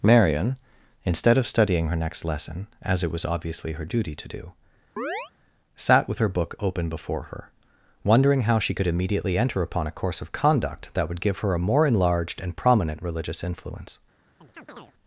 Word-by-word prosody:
Marion, 110 - +5 0.5
instead 95 +8 +5
of 130 -2 +2
studying 90 -10 +3
her 85 - -1
next 80 +1 -3
lesson, 80 +4 -4 0.2
as 90 -1 +1
it 85 - -1
was 85 0 +2
obviously 80 -1 -3
her 80 0 -8
duty 95 -4 -3
to - - -10
do, - - -12 1.2
sat - - +5
with - - -4
her 110 - +2
book 85 -3 -3
open 90 -5 -2
before 80 - -6
her, - - -14 0.5
wondering 135 +5 +5
how 115 0 +3
she 110 - -1
could 95 - -1
immediately 90 +2 -1
enter 120 -4 +1
upon 85 -2 -3
a - - -10
course - - -3
of - - -11
conduct - - 0
that - - -1
would 85 +1 -7
give 100 -1 -1
her 100 -3 0
a 85 - -1
more 130 - +3
enlarged 90 - +1
and 90 -2 -7
prominent 100 -12 +2
religious 80 -2 -3
influence. 90 -1 -8
90 Hz, 175 wpm, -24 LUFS, 80-110 Hz, 1.2 s, Marion